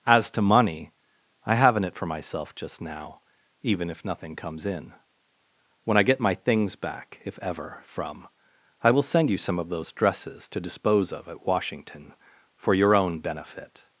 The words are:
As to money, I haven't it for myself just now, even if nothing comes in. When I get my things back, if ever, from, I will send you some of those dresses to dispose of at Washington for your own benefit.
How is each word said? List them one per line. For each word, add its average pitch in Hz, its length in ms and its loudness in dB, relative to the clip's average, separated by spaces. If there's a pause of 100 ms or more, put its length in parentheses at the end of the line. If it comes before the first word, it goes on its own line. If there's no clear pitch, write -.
As 117 260 6
to 117 100 -2
money, 101 500 2 (540)
I 110 100 0
haven't 117 280 4
it 90 120 -6
for 92 120 -8
myself 78 480 -8
just - 260 -12
now, 76 400 -12 (400)
even 87 280 -2
if 85 140 -12
nothing 85 320 -8
comes 80 300 -10
in. 92 280 -6 (920)
When 107 140 2
I 101 60 6
get 131 160 2
my 104 140 2
things 110 420 0
back, - 480 -12
if 95 160 -10
ever, 82 440 -10
from, - 440 -10 (560)
I 117 60 8
will 135 140 4
send 160 260 2
you 98 80 0
some 90 220 -2
of 85 100 -6
those 82 220 -6
dresses - 580 -2
to - 100 -8
dispose 92 540 0
of 73 140 -14
at 82 180 -16
Washington 76 680 -6 (420)
for - 180 0
your 101 220 6
own 90 240 2
benefit. - 680 -10 (160)